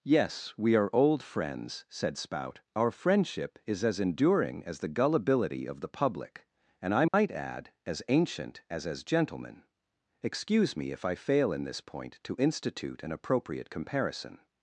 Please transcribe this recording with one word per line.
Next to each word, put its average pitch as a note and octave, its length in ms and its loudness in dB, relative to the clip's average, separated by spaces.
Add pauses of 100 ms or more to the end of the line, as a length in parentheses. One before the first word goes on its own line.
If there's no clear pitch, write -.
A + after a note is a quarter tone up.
"Yes, C3+ 540 2
we A2+ 180 4
are G2+ 180 6
old C#3+ 280 6
friends," C2+ 680 -6
said - 300 -4
Spout, C#2 440 -8 (140)
"our A#2 160 2
friendship E3+ 720 0
is G2 180 -2
as G#2+ 160 0
enduring F#2+ 680 2
as E2+ 140 -8
the F#2+ 80 -4
gullibility G#2+ 800 2
of C#2 160 -8
the - 60 -8
public, F2+ 600 -4 (320)
and F#2 140 0
I B2+ 100 4
might F#3 300 4
add C2 400 -8 (140)
as E2 240 -6
ancient B2+ 600 2
as D#2+ 160 -6
as C#2+ 180 -6
gentlemen B1+ 600 -2 (600)
excuse G3+ 500 0
me C#2 160 -4
if C#2 140 -8
I F2+ 80 0
fail C3+ 400 2
in C#2+ 120 -4
this C2 160 -10
point - 420 -12
to - 160 -6
institute B2 680 -2
an D#2+ 80 -6
appropriate D#2 580 -2
comparison. F2 720 -6 (220)